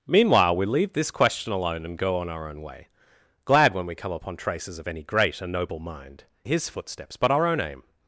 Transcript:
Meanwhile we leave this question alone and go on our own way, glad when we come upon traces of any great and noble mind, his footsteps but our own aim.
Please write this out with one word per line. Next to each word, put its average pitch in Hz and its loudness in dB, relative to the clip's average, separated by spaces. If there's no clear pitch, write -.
Meanwhile 123 6
we 95 2
leave 151 0
this 151 -2
question - 0
alone 85 -2
and 85 -8
go 95 0
on 87 -4
our 80 -8
own 76 -12
way, 71 -14
glad 139 6
when 90 -4
we 87 -6
come 95 -8
upon 85 -8
traces 87 -6
of 80 -10
any 80 -8
great 104 2
and 90 -6
noble 90 -4
mind, 71 -12
his 160 -4
footsteps - -12
but 123 0
our 156 2
own 165 -2
aim. 71 -8